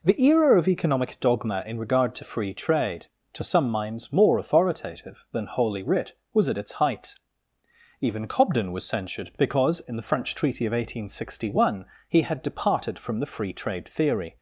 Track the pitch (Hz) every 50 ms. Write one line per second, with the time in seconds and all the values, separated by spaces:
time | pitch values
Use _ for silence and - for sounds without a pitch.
0 | - 160 - - 247 277 311 320 311 294 233 185 156 185 180 - - 156 139 131
1 | 127 - - _ - 127 123 117 - 110 101 95 92 107 117 113 110 107 131 131
2 | 127 117 120 - - - - 120 104 98 95 - - - 160 151 127 101 87 82
3 | - _ _ _ _ _ - - - - - 175 143 120 110 107 107 107 110 113
4 | - - 135 180 214 180 127 107 - - - 160 185 185 160 - - 87 87 -
5 | - - 107 - _ _ - 117 107 101 - - 120 110 101 98 95 123 185 175
6 | - - _ _ _ _ _ 220 180 139 104 101 104 - - - 151 143 113 -
7 | - - - _ _ _ _ _ _ _ _ _ _ _ _ _ _ _ _ _
8 | - 120 101 107 110 - - - 269 220 151 120 101 90 90 92 - - - 104
9 | 92 92 - - 95 - _ - 143 131 - 139 127 143 170 - - - 120 110
10 | - - - - 254 - - - - 139 - - 117 107 110 120 120 - - 120
11 | 104 101 - - - - - - - 104 107 196 233 180 110 95 92 - - -
12 | _ _ - 170 151 - 160 143 - 143 - - - 208 180 131 - 117 90 -
13 | - - 110 110 - - - - 107 95 90 - - 113 98 90 82 - - -
14 | 156 147 123 104 87 82 - _